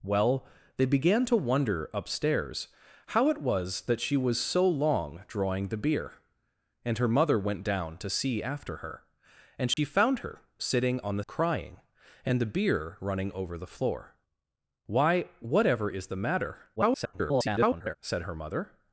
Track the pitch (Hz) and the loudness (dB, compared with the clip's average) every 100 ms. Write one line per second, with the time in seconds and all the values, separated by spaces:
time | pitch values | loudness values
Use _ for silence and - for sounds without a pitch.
0 | 95 101 113 135 - - _ - 131 135 | 2 4 4 2 -4 -20 _ -2 2 4
1 | 156 220 254 226 123 135 123 85 78 101 | 4 4 4 2 4 2 2 0 -2 -6
2 | - - 151 135 69 - - _ - - | -6 -2 0 0 -2 -8 -12 _ -20 -20
3 | - 220 277 302 135 98 90 - - 117 | -2 2 2 2 0 0 -2 -6 -2 -2
4 | - 139 127 120 - 180 185 147 151 117 | 0 0 2 0 0 2 2 2 2 2
5 | 76 80 - 104 95 95 98 107 135 135 | -2 -10 -8 -2 0 0 -2 -2 0 0
6 | 69 - _ _ _ _ _ _ 120 117 | -4 -14 _ _ _ _ _ _ -4 0
7 | 120 123 156 117 98 101 101 98 82 82 | 4 4 4 2 0 -2 -2 -2 -2 -6
8 | 101 - 139 113 110 143 - 78 78 - | -6 -4 -2 -2 -2 -6 -8 -8 -10 -12
9 | _ _ _ - - - 127 - 147 - | _ _ _ -20 -20 -6 -2 0 0 2
10 | 233 269 - - _ _ - 127 127 127 | 2 2 -4 -12 _ _ -2 0 2 0
11 | 101 101 101 - 170 131 73 76 _ _ | -2 -4 -4 -2 0 -2 -6 -16 _ _
12 | - - 135 127 113 180 208 95 80 95 | -20 -8 -2 0 0 0 2 0 -2 -6
13 | 95 95 98 95 87 85 87 - 127 65 | -2 -2 -2 -4 -6 -8 -10 -2 -2 -2
14 | - _ _ _ _ _ _ _ - 110 | -10 _ _ _ _ _ _ _ -2 2
15 | 151 180 - _ 113 165 208 117 107 95 | 4 2 -2 _ 0 2 4 2 0 -4
16 | 92 95 113 175 - - - - 220 262 | -6 -4 -2 -2 -4 -8 -12 0 0 0
17 | - - 76 139 110 104 214 - - - | -4 -4 0 2 2 2 2 2 -6 -8
18 | - 90 85 80 78 110 202 _ _ | -4 -4 -4 -6 -4 -6 -6 _ _